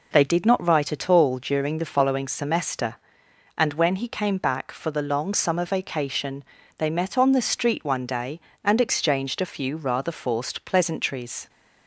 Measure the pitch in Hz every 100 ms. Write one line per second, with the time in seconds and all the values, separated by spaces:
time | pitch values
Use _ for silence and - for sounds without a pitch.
0 | _ 151 139 175 208 240 175 160 143 147
1 | - 180 143 127 - 143 143 160 165 -
2 | 135 135 135 - 147 165 - - 117 -
3 | _ _ _ _ _ - 156 147 170 190
4 | 226 - 208 190 139 131 - - 156 147
5 | 147 143 175 208 - 165 175 190 185 156
6 | 143 - 139 139 - - _ - 156 165
7 | 185 - 262 254 - - 240 214 151 131
8 | 123 123 127 160 _ _ 196 220 233 -
9 | - 139 135 - - - 135 156 143 123
10 | 151 - 131 117 127 - - 185 - 160
11 | - 131 120 - - _ _ _